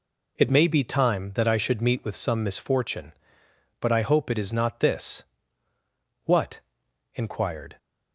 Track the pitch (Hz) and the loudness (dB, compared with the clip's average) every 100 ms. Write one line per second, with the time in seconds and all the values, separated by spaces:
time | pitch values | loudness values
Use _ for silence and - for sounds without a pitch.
0 | _ _ _ - 127 135 165 151 127 143 | _ _ _ 0 4 4 4 2 0 2
1 | 127 101 98 98 113 110 - 113 120 123 | 2 0 -4 0 2 0 0 0 0 0
2 | 110 - - 113 104 - - 131 117 - | -2 -2 0 0 0 -2 0 -2 -2 -8
3 | 78 _ _ _ _ _ _ _ 117 113 | -10 _ _ _ _ _ _ _ 0 0
4 | 107 151 - 110 98 113 117 - 151 90 | 2 0 0 -4 -2 -2 -2 0 0 0
5 | - - - _ _ _ _ _ _ _ | -4 -6 -12 _ _ _ _ _ _ _
6 | _ _ - 175 - - _ _ _ _ | _ _ 0 0 0 -12 _ _ _ _
7 | _ - 110 - 95 80 73 - _ _ | _ -6 -6 -2 -4 -4 -12 -20 _ _
8 | _ | _